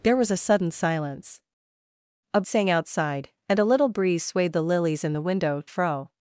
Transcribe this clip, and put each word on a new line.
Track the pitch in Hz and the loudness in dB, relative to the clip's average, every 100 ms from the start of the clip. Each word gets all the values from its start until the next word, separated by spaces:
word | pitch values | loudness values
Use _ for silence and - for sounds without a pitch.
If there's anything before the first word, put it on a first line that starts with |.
There | 226 | 2
was | 240 226 | 2 2
a | 190 | 0
sudden | - 208 175 | 2 2 2
silence. | - 170 160 147 139 - - _ _ _ _ _ _ _ _ _ | 0 0 0 -4 -8 -12 -16 _ _ _ _ _ _ _ _ _
A | 208 190 | -2 0
sang | 226 196 | 0 2
outside, | 170 160 - 156 139 - _ - | 0 0 -4 -2 -4 -8 _ -2
and | 202 | 0
a | |
little | 214 262 277 | 4 4 2
breeze | 202 185 170 | 2 0 0
swayed | - 190 180 | -2 0 0
the | 165 | 0
lilies | 160 175 170 151 151 | 0 0 0 0 -2
in | |
the | 151 | -2
window | 165 190 156 143 - | -2 0 -2 -4 -6
fro. | - 175 143 135 _ | -4 -2 -2 -8 _